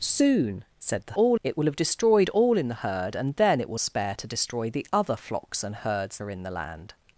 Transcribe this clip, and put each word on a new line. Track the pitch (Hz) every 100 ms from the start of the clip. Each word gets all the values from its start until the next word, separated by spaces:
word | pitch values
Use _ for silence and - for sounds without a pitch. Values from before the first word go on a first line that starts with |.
"Soon," | - - 285 254 117 98 - _
said | - 101
the | -
all, | 196 240 233
"it | - -
will | 147
have | 143
destroyed | 160 - 226 214 185
all | 208 240 220
in | 127
the | 113
herd, | 107 95 92
and | 101 135 143
then | 214 143
it | -
will | 110
spare | - 113 143
to | 196 107
destroy | 117 - 120 113
the | 139 -
other | 202 196
flocks | - - 107 - -
and | 101 104
herds | 113 101 98 -
are | 104
in | 95
the | 92
land." | 90 80 80 107 - _